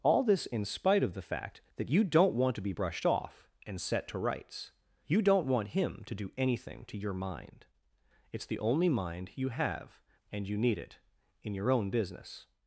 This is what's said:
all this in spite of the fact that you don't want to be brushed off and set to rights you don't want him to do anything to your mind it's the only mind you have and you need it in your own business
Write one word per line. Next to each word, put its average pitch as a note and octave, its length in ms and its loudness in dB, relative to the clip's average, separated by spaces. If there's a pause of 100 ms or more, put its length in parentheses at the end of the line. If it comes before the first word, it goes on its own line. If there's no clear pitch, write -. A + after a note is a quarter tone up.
all F3 200 6
this G#3 240 2
in G#2+ 180 0
spite F#3+ 380 2
of G2 100 0
the F#2+ 80 -6
fact - 400 -6 (140)
that G#2 140 -4
you F#3+ 160 6
don't E3 280 6
want B2 220 2
to G2+ 60 -6
be G2 100 -4
brushed F2+ 360 -4
off - 440 -2 (160)
and F#2+ 160 -8
set - 280 -2
to G2 100 -6
rights - 520 -6 (360)
you G3+ 160 4
don't F#3+ 240 4
want A2 220 2
him D3 360 -2
to - 80 -6
do G2 240 -6
anything B2+ 480 -2
to - 120 -10
your G2+ 160 -4
mind F#2 520 -6 (680)
it's - 140 -6
the - 140 -4
only D#3 300 2
mind F#2 440 -2
you C3 140 -4
have A#2+ 520 -4 (320)
and G2+ 160 -4
you G#2 100 -2
need A2+ 200 2
it - 220 -12 (420)
in G#2 120 -4
your G2+ 180 0
own G#2+ 180 2
business F#2+ 580 -4 (180)